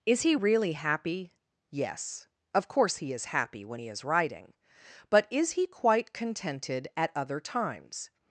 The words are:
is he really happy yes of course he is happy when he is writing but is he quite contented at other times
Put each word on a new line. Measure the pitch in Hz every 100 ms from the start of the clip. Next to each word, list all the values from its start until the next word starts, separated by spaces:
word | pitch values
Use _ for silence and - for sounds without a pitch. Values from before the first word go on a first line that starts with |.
is | - 240
he | 320
really | 294 208 226 202
happy | 147 151 151 170 185 175 _ _ _ _
yes | 143 113 76 - - - _ _
of | 196 -
course | 285 208 -
he | 139
is | 123 - 147
happy | 120 107 101
when | 120
he | 117
is | 104
writing | 135 165 156 95 90 _ _ _ - - _
but | 208 -
is | 254 330
he | -
quite | 370 - 233 220 226
contented | - 233 220 175 139 - 131 139
at | - 165
other | 147 135 143
times | - 247 196 101 69 - - _ _